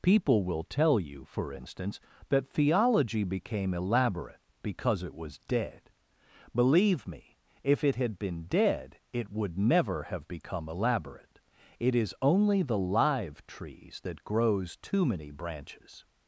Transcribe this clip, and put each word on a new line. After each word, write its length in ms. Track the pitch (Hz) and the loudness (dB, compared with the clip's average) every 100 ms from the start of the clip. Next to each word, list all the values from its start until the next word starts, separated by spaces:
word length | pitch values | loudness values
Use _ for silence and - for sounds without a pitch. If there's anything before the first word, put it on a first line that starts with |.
People 420 | - 208 - 110 | 4 4 4 2
will 200 | 90 80 | 2 -4
tell 360 | - - 160 120 | -4 0 2 2
you, 260 | 78 69 | 0 -10
for 280 | - - 78 | -8 -6 -6
instance, 460 | 67 64 - 92 - - - - | -8 -12 -6 -6 -6 -18 -20 -2
that 180 | 135 131 | -2 0
theology 760 | - 147 175 247 214 127 110 | 0 2 4 4 2 2 0
became 500 | 98 92 - 104 98 | 0 -2 -4 -2 0
elaborate 640 | 90 92 120 127 90 64 - _ _ | -2 0 2 2 -2 -8 -14 _ _
because 400 | 104 - 127 98 | -8 -2 0 0
it 100 | 87 | -4
was 240 | 73 80 - | -8 -10 -12
dead. 540 | - 123 98 - _ _ _ _ _ - - | -4 -2 -2 -10 _ _ _ _ _ -20 -6
Believe 520 | - 123 160 214 165 - | 2 4 6 4 2 -4
me, 300 | 73 _ _ _ _ | -12 _ _ _ _
if 200 | 139 143 | 0 2
it 120 | 147 | 2
had 220 | 123 123 101 | 0 -2 -2
been 260 | 98 85 | -4 -4
dead 540 | 82 175 214 80 67 - _ | -2 2 2 0 -6 -20 _
it 180 | 120 107 | -6 -4
would 260 | 104 101 85 | -4 -2 2
never 460 | 107 170 117 82 | 4 4 2 -4
have 260 | - 90 - | -4 -8 -6
become 420 | 85 - 90 80 | -12 -6 -6 -6
elaborate; 720 | 85 113 117 73 - - _ _ _ - _ | -2 0 0 -4 -16 -20 _ _ _ -20 _
it 160 | 123 | 0
is 200 | 120 107 - | 2 0 0
only 400 | 135 190 208 202 | 2 4 4 2
the 140 | 143 104 | 2 0
live 680 | 92 101 143 131 85 73 - | 2 2 2 0 -4 -10 -18
trees 520 | - 80 67 - - | -12 -12 -12 -18 -10
that 200 | 92 82 | -10 -10
grows 540 | - 110 117 101 90 - | -2 2 2 2 -2 -8
too 280 | - 196 | -4 0
many 260 | 165 90 73 | 2 0 -6
branches. 760 | 73 85 78 76 - - - _ _ | -8 -6 -6 -10 -18 -20 -20 _ _